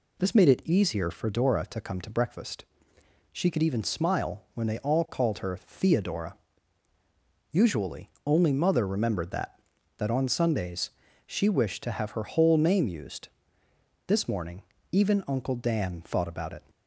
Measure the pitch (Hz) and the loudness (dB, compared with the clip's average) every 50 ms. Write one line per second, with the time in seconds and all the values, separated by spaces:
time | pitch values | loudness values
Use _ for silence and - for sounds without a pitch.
0 | _ _ _ _ 185 196 - 226 180 147 127 - - - 170 196 208 - - 101 | _ _ _ _ -2 2 4 6 6 6 6 4 2 0 2 2 2 2 0 -2
1 | 90 85 - - - 110 101 120 123 135 110 82 82 - - 113 - - 95 92 | -2 -2 -4 -4 -6 -2 -2 0 0 2 2 0 -2 -4 -8 -10 -8 -6 -8 -8
2 | - 107 110 117 120 - - - - - - - - _ _ _ _ _ _ _ | -8 -4 -2 -2 -2 -2 -4 -14 -12 -12 -12 -14 -16 _ _ _ _ _ _ _
3 | _ _ _ _ _ _ _ - - 175 - 156 160 160 135 113 104 - - - | _ _ _ _ _ _ _ -2 -2 0 2 2 0 0 0 -2 -4 -4 -4 -2
4 | 160 175 190 147 90 78 98 104 _ _ _ 117 113 110 110 - - 143 151 165 | 0 0 0 0 -2 -4 -6 -10 _ _ _ -4 -2 -2 -2 -4 -2 0 0 0
5 | 165 _ - - 127 113 104 - - 95 90 95 - _ - - - 190 165 113 | 0 _ -2 0 0 0 0 -2 -4 -4 -4 -6 -10 _ -6 0 2 2 2 2
6 | 87 85 85 85 82 82 - _ _ _ _ _ _ _ _ _ _ _ _ _ | 0 -4 -6 -6 -8 -8 -12 _ _ _ _ _ _ _ _ _ _ _ _ _
7 | _ _ _ _ _ _ _ _ _ _ - 165 233 220 - 117 98 87 71 67 | _ _ _ _ _ _ _ _ _ _ 2 4 4 4 4 0 -2 -2 -6 -10
8 | - _ _ _ _ 147 147 170 180 151 135 135 165 196 180 127 104 95 98 101 | -14 _ _ _ _ 2 4 4 4 4 2 2 2 2 2 2 2 2 0 0
9 | 110 117 110 90 82 90 - 85 85 - _ _ _ _ _ _ _ _ _ _ | 0 0 0 -2 -2 -4 -4 -6 -6 -6 _ _ _ _ _ _ _ _ _ _
10 | 107 104 117 131 135 123 - - 170 170 151 110 90 90 87 - - - _ _ | -2 0 0 0 0 -2 0 0 0 2 2 0 -2 -4 -6 -8 -8 -10 _ _
11 | _ _ _ _ _ - - - 196 214 196 143 113 101 - - - 120 110 - | _ _ _ _ _ -10 -4 0 0 2 4 2 2 0 -2 -6 -6 -6 -4 -4
12 | 113 110 - 113 110 - - 160 160 165 165 156 156 165 196 202 147 101 87 76 | -4 -4 -4 -6 -6 -2 2 2 4 4 4 4 4 2 2 2 0 -2 -4 -6
13 | 71 - - - - - _ _ _ _ _ _ _ _ _ _ _ _ _ _ | -10 -12 -14 -16 -16 -18 _ _ _ _ _ _ _ _ _ _ _ _ _ _
14 | _ - 196 220 - - 107 92 82 87 87 90 - _ _ _ _ _ - 190 | _ 0 0 0 0 -2 -4 -4 -4 -6 -10 -14 -16 _ _ _ _ _ 0 0
15 | 208 190 208 202 - - 135 131 123 - 131 120 - 120 113 110 98 92 90 85 | 2 2 2 0 0 -2 -4 -2 -2 -2 -4 -2 0 0 0 0 0 -2 -4 -6
16 | 85 - - 101 87 85 82 85 82 82 85 85 _ _ _ _ _ | -8 -2 -2 -2 -2 -2 -4 -6 -6 -6 -8 -12 _ _ _ _ _